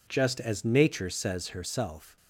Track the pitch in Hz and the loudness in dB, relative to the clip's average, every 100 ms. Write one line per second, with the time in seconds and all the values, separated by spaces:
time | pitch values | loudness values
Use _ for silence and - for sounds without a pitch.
0 | _ 139 131 - 120 104 117 123 156 - | _ 0 0 0 -4 -2 2 6 6 4
1 | 92 - 104 92 - 92 87 - 101 78 | -6 -4 -4 -4 -6 -8 -6 -6 -6 -10
2 | - _ | -20 _